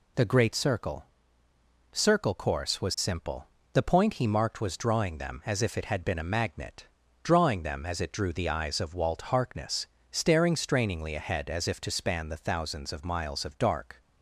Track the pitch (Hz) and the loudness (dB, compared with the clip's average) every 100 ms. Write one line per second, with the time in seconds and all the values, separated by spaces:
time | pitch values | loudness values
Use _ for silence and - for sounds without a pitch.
0 | _ - 113 131 113 - 151 113 - 69 | _ 0 4 6 4 2 0 0 -2 -8
1 | - _ _ _ _ _ _ _ _ - | -12 _ _ _ _ _ _ _ _ 0
2 | - 214 110 92 117 78 71 - 95 - | 4 4 2 0 0 0 -2 -2 -2 -2
3 | - 85 - 65 - _ _ - - 175 | -2 -4 -4 -8 -12 _ _ -2 4 4
4 | 214 - 117 107 113 - 104 - 120 110 | 4 0 0 2 2 -2 -6 -2 0 2
5 | 98 76 67 65 - 101 113 - - 98 | 0 -4 -8 -8 -6 -2 0 -2 -4 -2
6 | 85 85 80 107 113 - 65 - - _ | -2 -2 -2 -2 -2 -6 -12 -14 -20 _
7 | _ _ - 170 151 98 78 69 80 87 | _ _ 4 6 6 2 -2 -4 -4 -4
8 | 82 - 95 85 82 78 78 - 82 90 | -4 0 -2 0 0 0 -2 -2 -4 -2
9 | 82 82 - 127 123 85 - - - _ | -2 -2 0 0 0 -8 -6 -6 -6 _
10 | _ - - 160 175 160 - 135 110 82 | _ -2 4 6 4 2 2 2 2 -2
11 | 78 76 - 80 71 82 - - - - | -4 -6 -2 -2 -2 -2 -2 -4 -4 -2
12 | - 85 78 78 - 85 78 80 71 82 | -2 -2 -4 -6 -2 -2 -4 -6 -8 -8
13 | 85 87 76 71 78 - 113 76 - - | -4 -2 -2 -6 -8 0 0 0 -6 -20
14 | _ _ | _ _